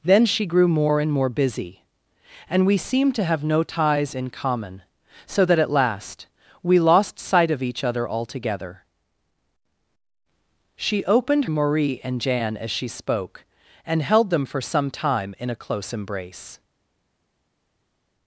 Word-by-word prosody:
Then 195 +7 +7
she 220 0 +1
grew 180 0 +4
more 150 -2 +2
and 150 +1 0
more 135 -2 +1
busy, 115 -8 -3 0.7
and 185 +2 +3
we 200 +1 +4
seemed 265 +8 +1
to 215 - 0
have 165 -4 -1
no 155 +1 +2
ties 150 -4 0
in 130 -1 -5
common, 110 -9 -5 0.5
so 195 - +3
that 175 -2 +4
at 155 - +2
last 125 -8 -1 0.4
we 180 0 +5
lost 170 +4 +4
sight 170 -3 +3
of 135 -4 -2
each 125 -1 -4
other 120 -1 -1
altogether." 110 -6 -6 1.9
She 205 -2 -2
opened 255 +7 +3
Marie 150 -3 0
and 125 -1 -4
Jan 120 -4 -1
as 115 +2 -8
she 110 +4 -3
spoke, 100 -5 -5 0.4
and 160 -1 0
held 215 +6 +4
them 160 -6 +1
for 135 +1 -5
some 140 0 -1
time 115 -11 -2
in 125 - -6
a 120 - -3
close 100 -3 -6
embrace. 95 -5 -9
145 Hz, 150 wpm, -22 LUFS, 120-175 Hz, 1.9 s, Then